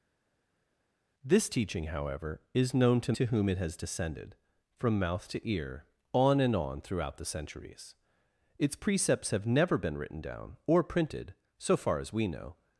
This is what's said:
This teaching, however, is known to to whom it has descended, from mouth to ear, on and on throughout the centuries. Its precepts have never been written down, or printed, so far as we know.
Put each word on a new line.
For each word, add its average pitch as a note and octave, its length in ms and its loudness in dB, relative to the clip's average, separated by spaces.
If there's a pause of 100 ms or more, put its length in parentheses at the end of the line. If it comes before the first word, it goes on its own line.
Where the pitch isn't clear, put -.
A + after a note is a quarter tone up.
(1200)
This F3 260 4
teaching, F#2 380 -2
however, D2+ 540 -4 (120)
is B2+ 220 0
known B2 260 6
to A#2+ 120 -2
to A#2+ 140 0
whom G#2+ 220 4
it F#2 100 2
has E2+ 180 -4
descended, D2 600 -8 (400)
from A2 220 2
mouth F2+ 300 -2
to - 200 -6
ear, C#2+ 380 -4 (260)
on C#3 280 6
and B2 160 4
on C#2+ 240 -2
throughout D#2 380 -4
the D#2+ 60 -10
centuries. - 720 -10 (640)
Its D3 180 -2
precepts - 540 0
have G#2 160 0
never D3 300 4
been E2+ 220 -2
written D2 220 -8
down, A1+ 360 -10 (100)
or E3 160 6
printed, - 520 -4 (240)
so - 180 2
far E2+ 220 -2
as C#2 140 -8
we G#2+ 160 0
know. B1+ 280 -8 (240)